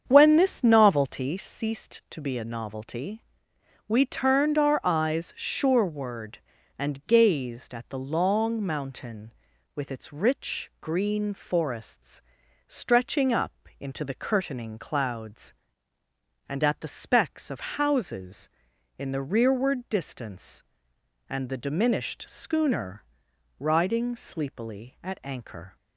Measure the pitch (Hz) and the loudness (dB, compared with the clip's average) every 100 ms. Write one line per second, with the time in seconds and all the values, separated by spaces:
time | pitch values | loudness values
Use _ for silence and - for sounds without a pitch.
0 | _ 269 302 302 381 - 233 226 214 151 | _ 10 10 8 4 4 6 8 8 6
1 | 139 - 131 185 - - 220 220 - - | 0 -2 -4 -6 -8 -6 -6 -4 -8 -10
2 | _ - 139 127 113 117 110 107 107 120 | _ -8 -6 -4 -4 -4 -6 -6 -8 -6
3 | 151 220 _ _ _ _ _ _ _ 233 | -6 -10 _ _ _ _ _ _ _ 2
4 | 269 - 262 269 302 302 294 294 - 160 | 2 0 2 4 4 4 2 2 2 2
5 | 156 160 165 - - - 269 254 190 151 | 2 0 -4 -6 -6 0 4 4 2 -2
6 | 131 117 110 - _ _ _ - 143 139 | -6 -6 -10 -14 _ _ _ -4 -4 -4
7 | - 226 226 151 127 117 - 117 - 131 | 2 6 6 4 -4 -8 -10 -10 -8 -8
8 | 135 160 185 208 226 226 196 151 135 131 | -2 0 2 0 0 -2 -2 -4 -6 -8
9 | 123 110 107 _ _ _ _ - 135 135 | -12 -12 -14 _ _ _ _ -10 -8 -8
10 | - 147 214 269 - - - _ - 170 | -8 0 0 0 -6 -8 -10 _ -4 -2
11 | 208 208 208 196 - 175 151 117 - - | 0 0 -2 -6 -2 0 0 -4 -8 -12
12 | - - _ _ _ _ _ - - 240 | -10 -12 _ _ _ _ _ -8 2 2
13 | - - 262 202 90 _ - _ 139 - | 4 0 2 2 -2 _ -20 _ -10 -6
14 | 135 - - 208 - 127 113 110 - 147 | -6 -6 -2 -2 0 -8 -8 -10 -4 -2
15 | 131 117 110 107 - _ _ _ _ _ | 0 -4 -10 -8 -8 _ _ _ _ _
16 | _ _ _ _ - 139 147 147 156 - | _ _ _ _ -8 0 0 0 -4 -4
17 | - 247 185 - - 135 - - 294 285 | 2 2 2 -4 -6 -6 -8 -2 2 2
18 | - 101 92 - - _ _ _ _ - | 0 -6 -6 -8 -8 _ _ _ _ -8
19 | 135 135 135 208 254 262 269 262 - 208 | -4 -4 0 2 4 2 0 -2 -2 -2
20 | - - 110 95 - - _ _ _ _ | -2 -6 -8 -8 -6 -8 _ _ _ _
21 | _ _ _ 135 127 131 139 156 240 165 | _ _ _ -6 -4 -4 -2 0 2 0
22 | - - - - - 320 311 160 92 95 | -4 -10 -10 -8 -2 0 2 0 -4 -10
23 | _ _ _ _ _ _ 147 160 185 233 | _ _ _ _ _ _ 0 2 2 0
24 | 240 240 - - 143 - 113 101 120 _ | -2 -4 -6 -4 -4 -4 -8 -8 -12 _
25 | 180 190 139 131 - 85 92 _ _ | -10 -8 -6 -8 -8 -12 -12 _ _